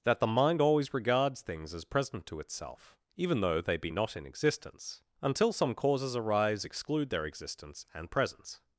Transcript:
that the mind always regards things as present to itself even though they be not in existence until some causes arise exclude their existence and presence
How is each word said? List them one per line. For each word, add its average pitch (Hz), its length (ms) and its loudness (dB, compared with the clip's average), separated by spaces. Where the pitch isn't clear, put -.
that 117 160 4
the 123 80 4
mind 143 340 4
always 147 320 4
regards 131 480 2
things 80 320 -8
as 82 120 -8
present 120 400 -2
to 80 140 -8
itself - 580 -12
even 175 260 0
though 87 200 4
they 85 160 0
be 80 140 -4
not 98 260 -2
in 76 100 -10
existence - 760 -4
until 143 300 2
some 135 240 0
causes 135 400 0
arise 107 480 2
exclude 147 460 -4
their 80 160 -2
existence 73 680 -12
and 80 180 -10
presence - 500 -4